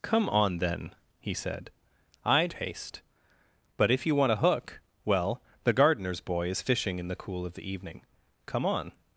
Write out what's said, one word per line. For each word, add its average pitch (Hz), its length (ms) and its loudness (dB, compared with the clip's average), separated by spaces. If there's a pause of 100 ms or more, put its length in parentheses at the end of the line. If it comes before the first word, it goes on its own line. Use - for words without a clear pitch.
'Come 220 280 0
on 104 280 4
then,' 85 380 -2 (240)
he 98 140 -6
said, 85 360 -6 (560)
'I 147 220 2
taste, - 560 -10 (760)
but 104 140 4
if 131 160 2
you 156 100 2
want 135 160 4
a 107 40 4
hook, 160 440 0 (240)
well, 98 380 0 (220)
the 117 80 4
gardener's 110 480 2
boy 87 280 -2
is 92 140 -4
fishing 104 360 0
in 87 100 -6
the 90 80 -4
cool 90 300 -6
of 87 80 -8
the 92 140 -10
evening. 92 360 -10 (420)
Come 127 200 -2
on.' 156 260 -2 (240)